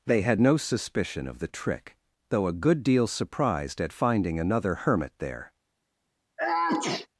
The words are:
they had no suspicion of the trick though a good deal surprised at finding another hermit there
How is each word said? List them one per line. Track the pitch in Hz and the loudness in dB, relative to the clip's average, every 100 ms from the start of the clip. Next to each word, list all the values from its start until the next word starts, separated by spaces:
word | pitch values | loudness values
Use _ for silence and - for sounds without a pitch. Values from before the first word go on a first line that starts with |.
| - | 4
they | 117 | 2
had | 98 107 | 4 4
no | 127 151 | 6 4
suspicion | - 120 - - 90 - 65 | 0 -4 -2 -4 -4 -4 -8
of | 60 | -8
the | 85 | -10
trick | - - 69 - _ _ _ _ | -6 -6 -6 -8 _ _ _ _
though | 107 92 | 0 0
a | |
good | 87 143 165 | 2 2 2
deal | 127 127 117 | 4 2 2
surprised | - - - 131 80 69 - | -2 -6 -2 0 0 -4 -6
at | 82 | -6
finding | - 120 113 87 82 | 0 0 2 0 0
another | 85 113 101 85 | 0 0 0 -2
hermit | - 104 69 _ | 0 0 -2 _
there | 71 62 - _ _ _ _ _ _ _ _ - - - - 320 160 - - | -8 -8 -14 _ _ _ _ _ _ _ _ -6 -2 0 0 0 -2 -6 -8